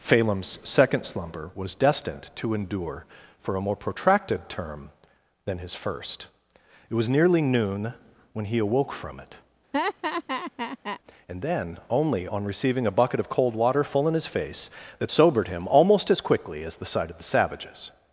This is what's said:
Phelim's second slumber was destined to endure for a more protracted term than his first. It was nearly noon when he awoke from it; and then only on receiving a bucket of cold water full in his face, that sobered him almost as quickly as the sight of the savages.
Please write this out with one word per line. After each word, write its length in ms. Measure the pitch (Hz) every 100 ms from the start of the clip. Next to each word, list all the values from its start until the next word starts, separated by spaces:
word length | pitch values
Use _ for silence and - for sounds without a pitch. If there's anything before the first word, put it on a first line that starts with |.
Phelim's 560 | - 120 113 98 90 -
second 420 | - - 131 135
slumber 460 | - 101 82 80 78
was 200 | 92 95
destined 560 | - 135 147 - 71 -
to 200 | - 117
endure 500 | 107 92 98 82 71 - - - _
for 160 | -
a 60 | 95
more 140 | 98
protracted 760 | 104 - - - 101 - 95 -
term 400 | - 80 73 73 _ _ _ _ _
than 140 | - 90
his 160 | 90
first. 520 | - - 71 - - - _ _ _ _ - _
It 60 |
was 120 | 113 113
nearly 340 | 135 175 170
noon 520 | 143 123 101 98 110 - - _ _
when 120 | 110
he 120 | 104 117
awoke 340 | 104 127 139
from 280 | - 78 65
it; 180 | - - _ _ _ 285 359 - 330 339 - 262 240 - 233 - 208 202 - - -
and 120 | 90
then 380 | 143 165 87 82 -
only 380 | 123 156 104
on 220 | 87 101 101
receiving 400 | 98 131 127 113
a 120 | 92
bucket 220 | 123 -
of 80 | 101
cold 260 | - 127
water 300 | 110 120 139
full 240 | 143 139 156
in 60 |
his 120 | 160 -
face, 440 | 101 76 - - - - -
that 140 | -
sobered 380 | - 165 120 90
him 180 | 90 92
almost 420 | 139 185 208 -
as 120 | 196
quickly 420 | - 143 - 76
as 140 | 80 -
the 100 | -
sight 240 | 104 85
of 80 | 82
the 60 |
savages. 680 | - 127 90 - - - - _ _